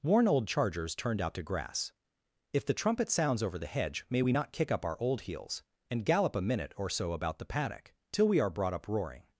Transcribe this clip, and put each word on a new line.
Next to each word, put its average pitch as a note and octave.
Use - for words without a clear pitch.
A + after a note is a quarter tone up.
Worn A3
old C3+
chargers E2+
turned A2
out E2
to F2+
grass, D#2
if C#3
the C#3
trumpet A3+
sounds C#3
over F#2
the E2
hedge, D#2
may B2+
we B2+
not C#3
kick -
up -
our E2
old B2+
heels, -
and A#2
gallop E3+
a G2
minute F#2+
or G2
so F2+
about D#2+
the -
paddock, B2
till G#3+
we F#3+
are G#2
brought F#2
up E2+
roaring? E2+